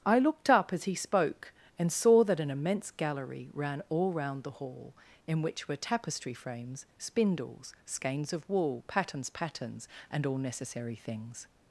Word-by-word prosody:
'I 225 Hz, +4 st, +7 dB
looked 305 Hz, +2 st, +2 dB
up 210 Hz, -8 st, +8 dB
as 175 Hz, -, -2 dB
he 190 Hz, -, -1 dB
spoke, 185 Hz, +1 st, +1 dB, 0.2 s
and 170 Hz, -1 st, +1 dB
saw 230 Hz, +6 st, +9 dB
that 195 Hz, -6 st, +2 dB
an 155 Hz, -3 st, -1 dB
immense 175 Hz, +10 st, -1 dB
gallery 140 Hz, -5 st, -5 dB
ran 145 Hz, 0 st, -3 dB
all 175 Hz, +4 st, +2 dB
round 140 Hz, -5 st, -4 dB
the 140 Hz, -4 st, -10 dB
hall, 135 Hz, -2 st, -11 dB, 0.3 s
in 160 Hz, -1 st, 0 dB
which 160 Hz, -, -4 dB
were 145 Hz, -, -2 dB
tapestry 160 Hz, -, -3 dB
frames, 125 Hz, +2 st, -10 dB
spindles, 195 Hz, -, -1 dB
skeins 145 Hz, +4 st, -3 dB
of 170 Hz, -1 st, -6 dB
wool, 155 Hz, -11 st, +1 dB
patterns 160 Hz, -9 st, -1 dB
patterns, 125 Hz, -8 st, -7 dB, 0.2 s
and 150 Hz, -1 st, -2 dB
all 135 Hz, -1 st, -1 dB
necessary 120 Hz, -2 st, -5 dB
things. 115 Hz, +2 st, -10 dB
150 Hz, 165 wpm, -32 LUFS, 130-185 Hz, 0.3 s, saw